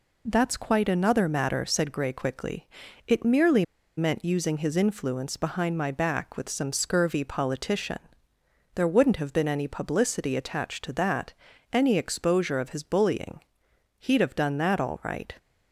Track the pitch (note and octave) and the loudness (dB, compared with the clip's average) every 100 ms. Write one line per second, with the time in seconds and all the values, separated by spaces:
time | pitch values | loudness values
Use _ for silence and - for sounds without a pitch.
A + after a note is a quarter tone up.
0 | _ _ A#3 A3+ B3+ - - G#3+ G#3 F3+ | _ _ 0 2 2 -2 0 2 2 2
1 | G3 A#3 E3+ D3+ C3+ C3+ B2+ - D3 C#3+ | 4 4 2 2 0 -2 -2 -2 -2 -2
2 | C3+ C3 C3+ - - - _ - - - | -4 -2 -6 -4 -8 -8 _ -20 -20 -20
3 | - A3+ A#3 C4 E4+ B3+ F3 _ _ - | 0 2 4 4 6 4 2 _ _ -2
4 | D#3+ D3+ E3+ F3+ D#3+ D3+ D#3 E3 G#3 G3+ | 0 0 0 0 0 -2 0 2 0 0
5 | C3+ B2+ C3+ - D3+ - E3+ E3 C#3+ C3+ | -4 -4 -6 -6 -4 -2 -2 -2 -4 -2
6 | E3 C#3 - - - - C#3 - - F3+ | -2 -2 -6 -10 -8 -6 -4 -4 0 2
7 | E3+ D#3 C#3+ - C3+ C3 - G3+ - - | 2 0 -4 -2 -2 -2 -2 -4 -4 -10
8 | _ _ _ _ _ _ _ - E3+ F#3+ | _ _ _ _ _ _ _ -2 2 6
9 | C#4 F#3 C#3+ D#3+ D3+ C#3+ C#3+ - - D#3 | 4 2 0 0 0 0 -4 -6 -2 0
10 | A#3+ - C#3+ C3 - D#3+ C3 - - C3 | 0 0 -2 -4 -4 -6 -6 -8 -8 -2
11 | F#3+ C3 - _ - - _ A#3+ C4+ F#3 | -2 -2 -6 _ -20 -20 _ 2 4 2
12 | - - E3+ F3+ E3+ C3+ C3 D3+ - F#3 | 0 -2 2 2 2 -2 -2 -8 -2 2
13 | G#3 C#3 - - _ _ _ _ _ _ | 2 2 -6 -14 _ _ _ _ _ _
14 | - C4 E3 - D3 C#3+ E3+ F#3 C3 - | 0 2 2 2 0 0 0 0 -2 -4
15 | - - - - _ _ _ | -6 -8 -10 -16 _ _ _